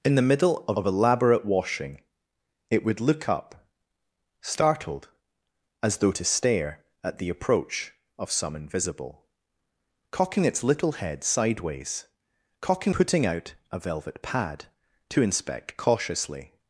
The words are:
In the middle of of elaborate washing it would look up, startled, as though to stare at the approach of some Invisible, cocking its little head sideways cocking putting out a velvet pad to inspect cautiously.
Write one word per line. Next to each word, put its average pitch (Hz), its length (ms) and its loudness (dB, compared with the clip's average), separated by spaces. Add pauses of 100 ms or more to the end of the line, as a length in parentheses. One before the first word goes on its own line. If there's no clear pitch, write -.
In 143 120 4
the 131 80 6
middle 139 440 4
of 104 120 0
of 98 120 0
elaborate 117 580 4
washing 87 560 -2 (680)
it 110 120 2
would 110 160 0
look 151 300 0
up, - 380 -6 (720)
startled, 151 680 -2 (760)
as 110 160 0
though 101 140 4
to 92 140 -6
stare 87 600 0 (180)
at 92 160 -6
the 87 100 -4
approach - 640 -2 (240)
of 101 140 -8
some 76 240 -4
Invisible, 76 720 -6 (880)
cocking 185 320 2
its - 180 0
little 147 300 2
head 76 320 -6
sideways 85 800 -2 (560)
cocking 185 320 0
putting 170 320 2
out 85 300 -2 (160)
a 98 80 -4
velvet 80 420 -6
pad 87 460 -4 (420)
to 139 140 4
inspect - 560 -2
cautiously. - 760 -2 (160)